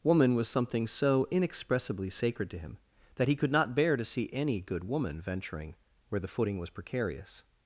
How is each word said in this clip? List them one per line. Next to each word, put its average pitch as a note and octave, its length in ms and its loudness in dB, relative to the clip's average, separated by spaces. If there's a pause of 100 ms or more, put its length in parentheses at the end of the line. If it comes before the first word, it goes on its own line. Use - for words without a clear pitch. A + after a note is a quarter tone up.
Woman C#3+ 320 6
was A#2 120 0
something A#2+ 400 0
so C3+ 420 2
inexpressibly B2+ 800 -2
sacred A2+ 420 -2
to F2+ 80 -8
him, - 200 -10 (360)
that B2 120 2
he C#3+ 80 4
could C#3 160 2
not C#3 240 2
bear D3 220 4
to A2+ 80 -4
see - 280 -2
any C3 260 0
good F2+ 240 -4
woman F#2+ 380 -4
venturing E2 540 -6 (340)
where G#2 100 -2
the F2 80 -4
footing G2+ 300 0
was F2 120 -6
precarious. - 720 -6 (220)